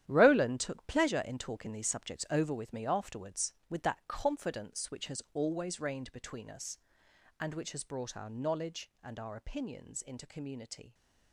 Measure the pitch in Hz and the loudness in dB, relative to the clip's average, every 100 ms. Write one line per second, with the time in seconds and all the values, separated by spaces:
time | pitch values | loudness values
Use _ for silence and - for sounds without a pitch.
0 | - 143 247 262 120 127 - - - 294 | 4 10 10 10 4 2 -4 -6 0 2
1 | 320 160 - 127 - 113 113 107 110 - | 4 2 0 -6 -6 -6 -6 -4 -2 -2
2 | - 90 - 147 151 127 110 113 113 190 | -6 -8 2 2 2 0 -4 -4 2 0
3 | - 110 95 - - _ _ 165 156 - | 0 -10 -8 -4 -4 _ _ 0 0 0
4 | - - 285 294 175 117 104 - - - | -6 0 2 2 -2 -4 -8 -8 -8 -8
5 | - 135 - 147 151 165 175 180 151 135 | -6 -8 -6 0 0 0 -4 -2 -2 -2
6 | 127 - - 120 107 104 - - _ _ | -8 -10 -10 -10 -10 -10 -10 -12 _ _
7 | _ _ - _ 156 156 - 143 - 135 | _ _ -20 _ -4 -4 -6 -8 -6 -6
8 | 120 104 107 113 147 160 165 160 - _ | -4 -6 -8 -2 0 0 -2 -6 -14 _
9 | 127 117 123 104 - 285 233 - - - | -12 -8 -8 -8 -6 -6 -6 -8 -10 -12
10 | - 127 - 156 143 131 113 - - _ | -10 -10 -10 -8 -8 -8 -10 -14 -16 _
11 | _ _ _ | _ _ _